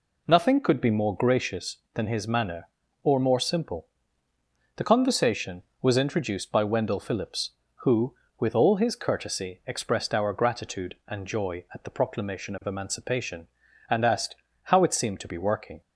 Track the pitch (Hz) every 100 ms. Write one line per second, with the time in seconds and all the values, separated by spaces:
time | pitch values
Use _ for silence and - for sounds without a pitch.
0 | _ _ - 170 208 277 269 131 120 107
1 | 107 98 123 127 - 90 - - _ -
2 | 110 113 107 117 107 85 - _ _ _
3 | 156 135 131 127 - 175 151 85 _ _
4 | _ _ _ _ _ _ _ - - 240
5 | 262 - 127 104 98 90 _ _ 131 123
6 | 143 175 127 95 - 113 104 113 107 95
7 | - 113 85 - - _ _ _ 139 113
8 | 127 _ _ _ 110 113 151 196 233 -
9 | - 104 104 - 92 92 - - - 113
10 | - 110 104 101 120 113 107 - 90 -
11 | - 104 92 113 95 87 - - - -
12 | 123 - 101 95 - 98 104 98 98 -
13 | - 123 - 85 85 _ _ _ _ 117
14 | 117 107 - - _ _ - 190 185 -
15 | 117 95 - 85 95 107 - 82 _